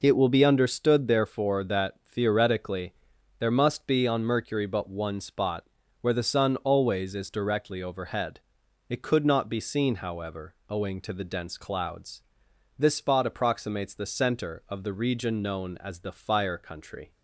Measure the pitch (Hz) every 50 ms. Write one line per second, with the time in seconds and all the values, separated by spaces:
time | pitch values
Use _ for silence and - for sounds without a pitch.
0 | - 143 135 131 131 123 131 135 143 143 139 131 127 120 - - - 156 151 147
1 | 135 113 117 110 107 - - - 104 101 98 98 98 92 101 98 98 95 - _
2 | _ _ - 120 120 113 104 110 117 120 113 104 - - 98 92 90 90 _ _
3 | _ _ _ _ _ _ _ _ 113 117 117 127 143 151 147 - _ - 135 127
4 | 123 120 113 117 110 113 120 117 113 - 110 107 104 98 98 104 - - 95 98
5 | 107 101 101 98 - - _ - 98 90 85 82 _ _ _ _ _ _ _ _
6 | - 120 117 120 117 - - 139 135 131 131 - _ 135 139 139 131 120 98 92
7 | 95 95 95 101 95 - - 110 101 104 104 104 - - 98 92 92 90 90 95
8 | 90 - - 104 92 85 85 - _ _ _ _ _ _ _ _ _ _ 123 -
9 | - - 160 156 147 147 139 135 - 110 117 113 - - - 143 143 135 117 92
10 | 95 90 87 85 82 - 82 82 78 - _ _ _ _ 107 107 104 98 95 92
11 | - - 95 90 95 87 98 90 85 82 - - - - 98 92 87 85 82 85
12 | - - - - _ _ _ _ _ _ _ _ _ _ _ - 139 151 - -
13 | _ - 135 131 127 113 - - 123 120 117 - - 107 104 101 98 - - -
14 | 101 - - - 135 123 123 120 101 85 82 - _ _ 101 98 95 110 98 98
15 | 117 127 123 120 120 117 113 107 101 101 98 95 92 90 90 - - 98 90 85
16 | - 95 - - - - 107 104 101 95 87 82 - - 85 78 - - - -
17 | 165 - _ _